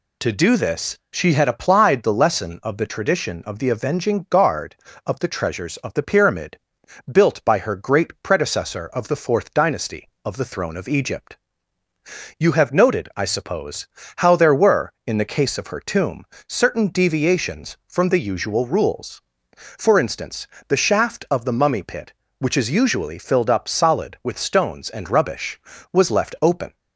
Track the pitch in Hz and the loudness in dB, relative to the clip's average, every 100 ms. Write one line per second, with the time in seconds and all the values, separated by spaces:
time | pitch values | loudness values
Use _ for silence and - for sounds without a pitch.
0 | _ _ 123 98 196 240 95 82 - - | _ _ -4 2 2 4 0 -4 -8 -12
1 | _ - 180 143 131 - - 196 208 131 | _ -2 0 2 2 0 2 4 4 2
2 | 110 104 160 - 87 85 113 104 107 - | 0 2 2 2 -8 -8 -8 -6 -6 -4
3 | 107 175 - 85 - 104 127 110 135 175 | -2 -2 -4 -8 -10 -4 -2 -2 -2 -2
4 | 208 208 - 185 165 78 76 _ - - | -2 -4 0 2 2 0 -8 _ -20 -12
5 | - 127 175 - 92 82 85 - 113 156 | -8 -6 -6 -4 -4 -4 -10 -10 -6 -6
6 | 143 202 202 90 73 - _ _ _ - | 0 2 2 0 -10 -16 _ _ _ -20
7 | - 185 190 - - 104 101 98 113 143 | 0 4 4 2 0 0 0 -8 2 2
8 | 165 - - 190 139 101 80 95 82 127 | 2 -8 0 2 2 -2 -4 -8 -8 -8
9 | 110 - - 113 - - 160 107 - 80 | -6 -6 0 -2 0 0 0 -2 -8 -12
10 | _ _ 107 101 123 - 85 82 117 143 | _ _ -10 -6 -6 -4 -6 -6 -4 -2
11 | 131 82 _ - _ _ _ _ _ _ | -2 -6 _ -20 _ _ _ _ _ _
12 | - - - _ 165 151 135 139 254 95 | -20 -18 -18 _ 2 4 2 6 4 4
13 | 80 - 98 - - 85 71 - - - | -6 -6 -4 -4 -6 -8 -8 -12 -14 -20
14 | - - 175 175 160 139 196 101 - _ | -20 2 4 6 6 6 4 4 -2 _
15 | - 107 107 - 135 - - - - 196 | -4 -2 -2 0 -2 -2 -8 -12 -4 -2
16 | 139 71 - - _ - 247 226 202 - | -2 -6 -16 -20 _ 0 0 2 0 2
17 | 180 156 156 180 - 76 78 - _ - | 2 2 0 0 -2 -10 -14 -18 _ -2
18 | 180 175 101 92 110 107 123 185 143 - | 0 0 0 -4 -2 -2 0 0 0 -2
19 | - - _ _ _ _ - - - 202 | -12 -18 _ _ _ _ -20 -2 4 4
20 | 117 - 80 - - - _ 139 - 208 | 2 -4 -10 -12 -16 -20 _ 0 2 2
21 | 233 - - 131 117 117 147 113 - 78 | 0 -4 -4 -2 -2 0 0 0 -6 -12
22 | - _ _ _ 131 151 110 170 254 110 | -14 _ _ _ -2 0 0 0 2 0
23 | 78 85 - 131 117 113 - - 165 135 | -4 -10 0 2 4 0 0 0 2 2
24 | 78 - 123 - - 196 135 73 - 113 | -4 -8 -8 -6 0 0 0 -6 -12 -10
25 | 87 123 147 76 - - - - - 180 | 0 0 0 -6 -10 -12 -20 -20 -2 2
26 | 185 101 - - 165 175 - _ _ | 4 2 0 0 0 0 -8 _ _